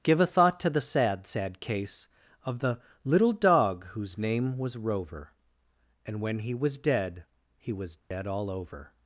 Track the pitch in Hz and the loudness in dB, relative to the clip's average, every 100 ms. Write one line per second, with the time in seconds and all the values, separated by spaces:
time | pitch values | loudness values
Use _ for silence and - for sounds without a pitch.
0 | - 156 180 - 175 175 175 147 - 147 | 4 4 4 6 4 4 0 0 0 2
1 | 113 98 95 113 98 90 - 101 101 - | 2 0 -4 -4 -4 -8 -6 -4 -4 -10
2 | - _ _ _ - 120 135 117 _ _ | -14 _ _ _ -8 -4 -4 -4 _ _
3 | 131 170 226 214 196 165 104 90 90 110 | 2 4 4 4 6 6 4 0 -8 -8
4 | 101 90 110 117 127 131 131 120 110 101 | -8 -4 -2 0 -2 -4 -6 -4 -2 -2
5 | 85 78 78 _ _ _ _ _ _ _ | -4 -12 -14 _ _ _ _ _ _ _
6 | - 107 110 110 113 120 147 139 151 120 | -10 -4 -4 -4 -4 -2 -2 0 0 2
7 | 95 87 - _ _ _ - 98 92 - | 0 -8 -18 _ _ _ -8 -6 -6 -10
8 | _ 92 98 98 101 95 85 73 69 _ | _ -8 -4 -4 -4 -6 -8 -12 -16 _